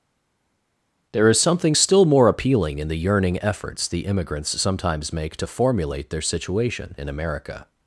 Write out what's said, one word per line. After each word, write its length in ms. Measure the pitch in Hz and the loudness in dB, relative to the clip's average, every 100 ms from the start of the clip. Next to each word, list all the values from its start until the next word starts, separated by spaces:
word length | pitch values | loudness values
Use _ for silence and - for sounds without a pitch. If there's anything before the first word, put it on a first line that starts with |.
| _ _ _ _ _ _ _ _ _ _ _ | _ _ _ _ _ _ _ _ _ _ _
There 160 | - 110 | 4 6
is 140 | 113 | 6
something 340 | - 175 165 | 2 2 2
still 300 | 151 - 196 | 2 4 6
more 240 | 175 139 113 | 6 6 6
appealing 520 | - 127 127 78 73 | 4 0 2 0 -4
in 80 | 78 | -4
the 100 | 80 | -2
yearning 440 | 90 104 92 90 | 2 2 2 0
efforts 460 | 107 - - - - | -2 -4 -10 -8 -6
the 160 | 85 | -4
immigrants 560 | 92 98 82 - 80 - | -2 -4 -4 -6 -6 -4
sometimes 540 | 101 95 90 78 76 | -2 -2 -2 -4 -4
make 240 | 82 78 - | -6 -6 -8
to 80 | - | -10
formulate 640 | - 127 117 73 69 69 | -2 0 0 -2 -6 -6
their 100 | 80 | -6
situation 720 | - 85 - 95 120 - - - | -4 -6 -4 -4 -2 -6 -12 -10
in 100 | 71 | -8
America. 600 | 71 82 71 - 69 71 _ | -6 -6 -6 -10 -16 -18 _